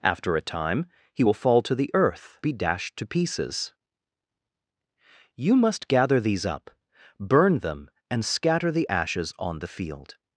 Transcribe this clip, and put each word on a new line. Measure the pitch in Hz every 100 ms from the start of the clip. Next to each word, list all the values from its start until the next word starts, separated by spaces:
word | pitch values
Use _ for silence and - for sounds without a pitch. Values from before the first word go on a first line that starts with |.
After | 98 85 92
a | 80
time | - 85 78 107 175 _ _
he | -
will | 104
fall | 104 131 120
to | 113
the | 123 135
earth | 190 143 - - _
be | 156
dashed | 117 87 90 - -
to | 113
pieces. | 170 175 - 65 - - _ _ _ _ _ _ _ _ _ _ _ _ _ _ _ _ -
You | 147 254
must | 226 - -
gather | 127 127 131
these | 110 95 95
up, | 73 - _ _ _ - _
burn | 98 135 196 147
them, | 85 73 71 _ _
and | 120 110
scatter | - 160 165 170
the | 160 147
ashes | 92 80 92 82 -
on | 90 78
the | 85
field." | - 82 69 71 - _